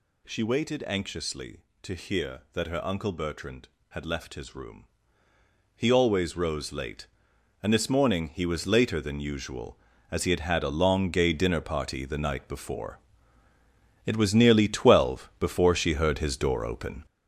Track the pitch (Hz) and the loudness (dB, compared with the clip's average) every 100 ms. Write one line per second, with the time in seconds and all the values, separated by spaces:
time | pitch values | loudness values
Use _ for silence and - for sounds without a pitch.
0 | _ _ - - 110 131 156 151 - 98 | _ _ -12 -4 0 0 -2 -8 -4 -6
1 | - 80 - 67 62 - _ _ - 87 | -6 -8 -8 -10 -12 -16 _ _ -12 -12
2 | - 98 69 65 _ - 82 85 87 98 | -4 -2 -2 -10 _ -8 -4 -4 -4 -4
3 | 107 82 76 71 71 64 - _ _ 85 | -4 -4 -8 -8 -14 -14 -20 _ _ -12
4 | 80 82 - - 69 69 58 50 - _ | -6 -8 -8 -16 -14 -14 -16 -18 -20 _
5 | _ _ _ _ _ _ _ _ 117 127 | _ _ _ _ _ _ _ _ 4 4
6 | 127 95 85 85 85 76 - 71 62 50 | 4 2 0 -2 -2 -2 -6 -10 -10 -12
7 | - _ _ _ _ _ 101 110 - 135 | -20 _ _ _ _ _ 0 0 2 2
8 | 135 90 78 85 85 82 95 113 123 80 | 2 0 -4 -4 -2 -2 2 2 2 -2
9 | 71 71 73 69 - 64 60 - _ _ | -6 -6 -6 -6 -8 -10 -12 -16 _ _
10 | _ 87 92 85 82 82 73 73 92 95 | _ -4 0 -2 0 -2 -2 2 2 4
11 | 92 90 85 78 92 82 - 76 65 65 | 2 2 2 2 0 0 -4 -6 -6 -8
12 | 67 73 73 67 - 69 - 58 53 - | -6 -4 -4 -6 -8 -12 -10 -10 -10 -14
13 | _ _ _ _ _ _ _ _ _ _ | _ _ _ _ _ _ _ _ _ _
14 | - 110 104 107 120 110 104 - 123 92 | -6 0 4 8 8 8 4 6 8 8
15 | 64 65 - _ 87 - 90 87 85 76 | 6 -4 -12 _ -4 4 4 4 0 0
16 | 80 71 78 67 71 62 57 58 - 65 | 0 0 -4 -2 -2 -2 -4 -6 -10 -12
17 | - _ | -18 _